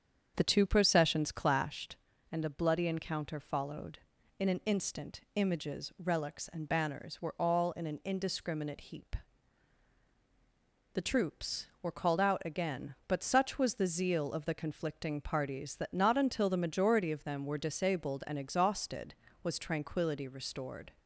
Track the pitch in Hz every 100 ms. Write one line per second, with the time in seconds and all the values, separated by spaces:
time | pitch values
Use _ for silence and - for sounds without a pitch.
0 | _ _ _ - 170 - 196 208 202 175
1 | 160 160 151 - 156 135 143 - - -
2 | _ _ _ 165 156 143 165 165 170 160
3 | - 156 147 151 - 147 143 151 165 151
4 | _ _ _ _ 196 180 - 196 - -
5 | 143 - _ - 190 165 151 143 151 -
6 | 170 165 147 - - 165 151 165 156 135
7 | 156 - 165 - 170 170 175 165 160 147
8 | - 190 190 - - 156 147 - - 175
9 | - - - _ _ _ _ _ _ _
10 | _ _ _ _ _ _ _ _ _ -
11 | - 254 170 _ - - - _ 175 -
12 | 180 165 196 190 165 151 170 131 135 -
13 | - 180 - 254 262 - 254 - 185 165
14 | 185 170 143 160 151 160 156 - 156 -
15 | 160 147 - 156 139 135 139 - - 175
16 | 202 254 269 - 196 180 170 185 202 226
17 | 175 151 147 143 139 147 156 - 190 185
18 | 143 139 - 147 135 180 190 196 - 117
19 | - - - _ 175 - - 160 147 -
20 | 165 143 135 135 - - 131 123 - _